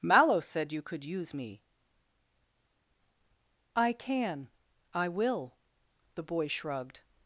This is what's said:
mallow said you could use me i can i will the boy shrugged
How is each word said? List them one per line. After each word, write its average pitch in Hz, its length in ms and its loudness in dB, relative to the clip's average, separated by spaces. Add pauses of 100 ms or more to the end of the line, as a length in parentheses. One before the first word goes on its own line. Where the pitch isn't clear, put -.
mallow 196 380 6
said 151 340 -4
you 156 80 -4
could 147 220 -10
use 165 320 -8
me 113 280 -8 (2250)
i 233 180 4
can 226 560 -4 (440)
i 175 160 0
will 185 480 -2 (580)
the 165 80 -6
boy 160 240 -2
shrugged 139 540 -6 (240)